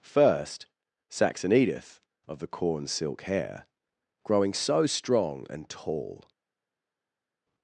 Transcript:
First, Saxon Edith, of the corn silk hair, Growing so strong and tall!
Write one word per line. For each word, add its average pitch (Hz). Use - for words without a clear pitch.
First, 90
Saxon -
Edith, 104
of 73
the 82
corn 80
silk -
hair, 67
Growing 101
so 156
strong 90
and 78
tall! 65